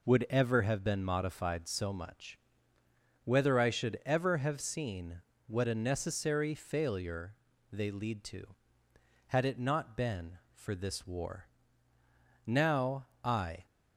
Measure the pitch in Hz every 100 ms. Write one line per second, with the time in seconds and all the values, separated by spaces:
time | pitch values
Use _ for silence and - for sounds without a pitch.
0 | - 123 117 135 123 123 104 107 101 98
1 | 92 90 92 - 90 85 82 - 101 98
2 | 82 - - - _ _ _ _ _ _
3 | _ _ - 131 139 127 120 113 117 104
4 | - 160 180 170 143 143 - - 139 92
5 | 87 85 _ _ - 110 120 110 117 139
6 | 170 - 156 151 151 151 - 147 151 95
7 | 87 82 90 - _ _ _ 101 104 101
8 | 110 107 - 95 - - _ _ _ _
9 | _ _ _ 131 135 117 123 156 123 110
10 | 120 95 85 90 _ _ - 95 95 -
11 | - 90 85 90 - _ _ _ _ _
12 | _ _ _ _ - 127 160 143 127 135
13 | 127 _ 120 117 87 82 - _ _